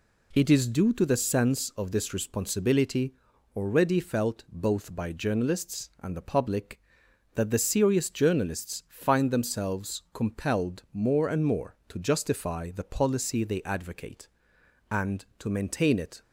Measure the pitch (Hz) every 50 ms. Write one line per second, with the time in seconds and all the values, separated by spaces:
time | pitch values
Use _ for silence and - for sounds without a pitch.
0 | _ _ _ _ _ _ - 135 143 143 151 139 127 120 113 143 196 233 240 -
1 | 185 131 127 120 - - - 131 117 123 135 - - - _ - 101 92 101 104
2 | - - - 95 - - - 104 92 - - 101 92 120 135 139 135 - - 127
3 | 131 131 _ _ _ _ _ _ _ _ _ 104 98 98 110 151 180 165 185 175
4 | 170 - - 110 107 117 113 - - - - 85 92 107 104 98 - - 90 87
5 | 87 85 85 82 - 107 107 110 120 139 170 185 - - - - - - _ -
6 | - 92 90 82 - - - 139 131 117 98 104 - _ - _ _ _ _ _
7 | _ _ _ _ _ _ _ - 113 107 117 110 - - - 214 214 202 202 180
8 | 151 - _ - 135 160 180 147 98 82 80 - - - - - _ _ - -
9 | - - 135 131 135 131 127 120 120 - - 107 98 95 95 95 101 - - -
10 | _ _ _ - 113 107 - - - 151 123 98 90 90 90 - _ _ - 101
11 | 104 123 139 147 160 92 143 156 156 147 113 85 - - _ _ _ _ - 95
12 | 87 135 151 - - - 170 - - 85 85 85 85 87 90 101 98 _ - -
13 | 139 135 131 123 - - - 117 110 104 107 92 - 95 98 95 90 85 85 -
14 | - - - - - _ _ _ _ _ _ _ _ _ _ _ _ _ 107 101
15 | 95 98 98 98 - _ _ _ - 110 101 101 98 95 - - 160 156 127 95
16 | 80 - - - _ _